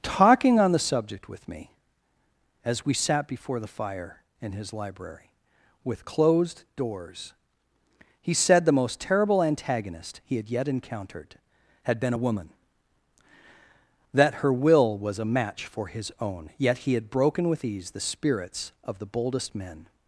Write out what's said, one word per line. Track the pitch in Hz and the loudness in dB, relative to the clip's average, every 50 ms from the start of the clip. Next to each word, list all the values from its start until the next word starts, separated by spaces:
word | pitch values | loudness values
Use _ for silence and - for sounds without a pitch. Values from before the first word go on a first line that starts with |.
| - | -8
Talking | - - - 196 214 254 - - 262 240 220 | -6 4 6 8 8 8 8 6 4 6 6
on | 202 185 | 6 6
the | 175 156 | 4 2
subject | - - - 123 107 104 110 95 - - | 2 0 -2 -2 -2 -4 -14 -14 -14 -16
with | 90 87 - | -18 -14 -12
me, | - 82 78 - _ _ _ _ _ _ _ _ _ _ _ _ _ _ _ _ _ _ _ _ | -14 -14 -14 -14 _ _ _ _ _ _ _ _ _ _ _ _ _ _ _ _ _ _ _ _
as | 120 120 - - | -4 -4 -2 -2
we | 147 131 | -2 -2
sat | - - - 151 147 143 | -2 0 0 0 -2 -2
before | - 131 - - - 131 117 | -6 -10 -10 -8 -6 -6 -6
the | 110 | -6
fire | 104 - - 110 101 98 92 87 - - _ _ _ _ _ | -10 -8 -8 -8 -8 -6 -10 -12 -12 -16 _ _ _ _ _
in | 117 104 92 | -10 -10 -8
his | 104 107 98 110 | -8 -10 -10 -8
library, | 107 104 98 92 92 90 85 80 - _ _ _ _ _ _ _ _ _ _ _ _ _ | -8 -10 -10 -10 -12 -14 -14 -14 -16 _ _ _ _ _ _ _ _ _ _ _ _ _
with | 131 110 - - | -6 -6 -6 -10
closed | - - - 156 160 165 165 175 165 - - _ _ _ | -8 0 4 4 6 6 4 2 -2 -6 -18 _ _ _
doors, | - 131 117 104 92 87 82 87 - - - _ _ _ _ _ _ _ _ _ _ _ _ _ _ - _ _ _ | -8 -8 -6 -6 -10 -14 -14 -16 -16 -18 -18 _ _ _ _ _ _ _ _ _ _ _ _ _ _ -20 _ _ _
he | _ 180 165 | _ -2 -2
said | - - - 180 175 165 | 0 6 6 6 6 6
the | 160 | 4
most | 143 135 127 120 - _ | 4 4 2 0 -4 _
terrible | - - 190 202 208 208 208 190 170 | -2 0 2 2 2 2 2 2 2
antagonist | 156 147 - - - 131 117 101 98 85 82 - - - - _ | 2 0 -2 -2 -4 -4 -4 -4 -8 -12 -12 -14 -16 -18 -18 _
he | _ 135 | _ -6
had | 113 104 107 | -6 -4 -4
yet | 120 120 135 | -4 -4 -2
encountered | 147 135 127 - - 120 107 98 95 - 82 71 _ - _ _ _ _ _ _ _ _ _ _ | -2 -4 -4 -4 -8 -10 -10 -10 -12 -14 -16 -16 _ -20 _ _ _ _ _ _ _ _ _ _
had | - 120 113 | -4 -2 -2
been | 131 123 | -2 -2
a | 120 117 | -2 -2
woman | 120 123 110 101 90 80 - _ _ _ _ _ _ _ _ _ _ _ _ _ _ _ _ - _ - - - _ _ _ _ _ _ _ _ _ _ - | 0 -2 -2 -2 -6 -12 -20 _ _ _ _ _ _ _ _ _ _ _ _ _ _ _ _ -20 _ -20 -20 -20 _ _ _ _ _ _ _ _ _ _ 4
that | 131 143 151 - | 4 4 4 4
her | - - 139 | 0 0 0
will | 131 123 139 156 165 151 123 110 104 | 2 2 6 6 8 8 6 4 0
was | 101 101 104 101 101 | -4 -6 -6 -4 -4
a | 110 | -2
match | 110 120 131 117 101 - - - | 0 0 0 0 -2 -6 -12 -16
for | - - 113 104 - | -12 -8 -8 -8 -8
his | - 117 104 - - _ | -8 -10 -10 -12 -10 _
own, | 117 101 95 87 80 78 - | -8 -6 -6 -8 -12 -16 -6
yet | - 139 120 123 - | -2 0 0 0 0
he | - 135 127 | -2 -2 -2
had | 113 110 104 | -2 -4 -4
broken | - 131 131 151 - - 175 | 0 2 2 2 2 0 0
with | 170 160 151 | 0 -2 -2
ease | - 117 101 95 90 90 | -4 -6 -6 -8 -10 -12
the | _ 101 | _ -10
spirits | - - - _ - 151 131 98 90 92 - - - - _ _ _ | -8 -8 -8 _ 0 0 0 0 -4 -10 -10 -12 -12 -12 _ _ _
of | - 104 95 | -12 -10 -10
the | 104 | -12
boldest | 101 - 120 120 127 123 127 - - - | -6 -4 -4 -2 -2 -4 -4 -6 -6 -10
men. | 104 95 90 80 78 82 _ _ _ _ | -10 -10 -10 -14 -18 -20 _ _ _ _